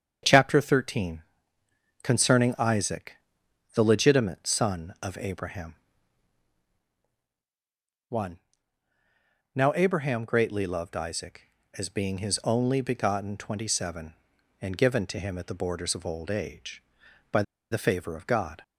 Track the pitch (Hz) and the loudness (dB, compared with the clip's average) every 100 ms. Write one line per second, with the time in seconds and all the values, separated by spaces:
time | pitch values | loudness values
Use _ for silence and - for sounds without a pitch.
0 | _ _ - 135 - 147 - 135 - 123 | _ _ 8 8 8 2 4 0 0 -4
1 | 90 80 _ _ _ _ _ _ _ _ | -4 -6 _ _ _ _ _ _ _ _
2 | - 117 - 127 123 - 113 107 - - | 0 2 6 6 4 2 0 2 0 -6
3 | - - _ _ _ _ _ - 110 104 | -10 -20 _ _ _ _ _ 2 4 6
4 | 147 139 104 - - - 110 90 82 - | 6 4 2 -6 -4 0 0 -2 -10 -10
5 | 98 87 98 90 85 92 80 78 _ _ | -10 -8 -8 -6 -8 -10 -12 -16 _ _
6 | _ _ _ _ _ _ _ _ _ _ | _ _ _ _ _ _ _ _ _ _
7 | _ _ _ _ _ _ _ _ _ _ | _ _ _ _ _ _ _ _ _ _
8 | _ 117 95 87 _ _ _ _ _ _ | _ -6 -6 -10 _ _ _ _ _ _
9 | _ _ _ _ _ 135 135 165 185 185 | _ _ _ _ _ 0 0 2 0 0
10 | 139 117 117 117 113 104 92 90 85 87 | -2 -4 0 2 2 -2 -4 -4 -4 -6
11 | 82 80 85 - _ _ _ - 92 - | -6 -8 -12 -20 _ _ _ -10 -6 -4
12 | 98 95 101 92 - 113 123 135 127 123 | -4 -4 -4 -2 0 2 2 0 -2 0
13 | 104 101 101 101 - 107 110 - 87 85 | 0 0 -4 -10 -8 -8 -4 -4 -4 -8
14 | 80 - _ _ _ _ 98 92 131 127 | -14 -18 _ _ _ _ -8 2 2 2
15 | 92 104 98 90 - 90 90 87 87 95 | -4 -6 -8 -8 -8 -6 -4 -4 -4 -4
16 | 90 82 82 104 73 - - - _ _ | -6 -8 -6 -6 -6 -12 -18 -18 _ _
17 | - _ _ 107 101 _ _ 110 - 90 | -20 _ _ 0 0 _ _ 0 0 0
18 | 85 80 - 117 82 76 - | -4 -10 0 0 0 -10 -20